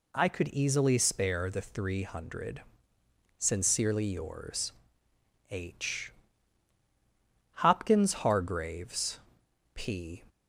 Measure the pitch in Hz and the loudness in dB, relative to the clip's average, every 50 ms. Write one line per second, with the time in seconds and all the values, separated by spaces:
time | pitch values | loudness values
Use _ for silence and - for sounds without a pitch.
0 | _ _ - 135 165 180 - - 131 117 - 139 139 139 135 143 135 135 127 123 | _ _ 0 2 2 2 2 0 -2 0 2 2 2 4 4 4 6 6 6 4
1 | - - - - 98 95 90 87 90 95 95 98 - - - - 98 95 95 98 | 4 2 2 2 0 0 0 0 -2 -2 -2 -4 -6 -6 -6 -4 -4 -2 -2 -2
2 | 92 - - 82 85 - - - - 107 135 - - - - _ _ _ _ _ | -4 -4 -8 -10 -10 -8 -8 -8 -8 -8 -10 -10 -16 -20 -20 _ _ _ _ _
3 | _ _ _ _ _ _ _ _ - - 117 98 92 - - - 113 107 107 107 | _ _ _ _ _ _ _ _ -2 0 0 2 2 2 2 2 2 2 2 0
4 | 107 101 92 85 - - - - 90 87 - - - - - - _ _ _ _ | 0 -2 -4 -4 -6 -8 -10 -10 -12 -8 -6 -6 -6 -6 -8 -16 _ _ _ _
5 | _ _ _ _ _ _ _ _ _ _ 101 92 87 87 - - - - - - | _ _ _ _ _ _ _ _ _ _ -8 -8 -8 -10 -10 -8 -6 -6 -6 -6
6 | - - - - _ _ _ _ _ _ _ _ _ _ _ _ _ _ _ _ | -8 -12 -16 -20 _ _ _ _ _ _ _ _ _ _ _ _ _ _ _ _
7 | _ _ _ _ _ _ _ _ _ _ _ - - 165 180 - - - 214 208 | _ _ _ _ _ _ _ _ _ _ _ 2 4 4 4 4 4 4 4 6
8 | 202 190 - - - 113 107 98 90 87 92 85 80 82 82 85 90 - - - | 6 2 0 0 2 4 4 4 2 0 -4 -4 -4 -4 -8 -8 -10 -8 -6 -6
9 | - - - - - _ _ _ _ _ _ _ _ _ _ - - - 101 90 | -6 -6 -6 -10 -18 _ _ _ _ _ _ _ _ _ _ -8 -6 -4 -4 -4
10 | 85 82 87 104 - - _ _ _ | -6 -8 -10 -12 -14 -20 _ _ _